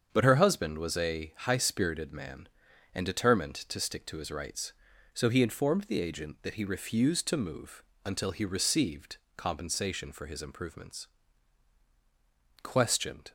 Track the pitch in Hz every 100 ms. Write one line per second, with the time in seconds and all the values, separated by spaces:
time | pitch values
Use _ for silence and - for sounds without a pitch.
0 | _ 107 123 131 202 - 78 78 82 85
1 | 85 80 80 - - 131 - - 87 78
2 | 73 73 67 67 92 _ _ - _ -
3 | 92 - 123 113 73 76 - 104 - -
4 | - 80 76 76 73 - - _ - -
5 | - - 120 123 120 - 143 190 196 208
6 | 85 78 76 73 95 104 98 92 - 110
7 | 131 170 - 160 92 - - - _ _
8 | 101 98 98 92 101 92 - - 107 71
9 | - - _ - - 80 85 - 101 90
10 | 73 - 76 73 73 - 82 - - -
11 | - _ _ _ _ _ _ _ _ _
12 | _ _ _ _ _ - - 131 120 -
13 | - - -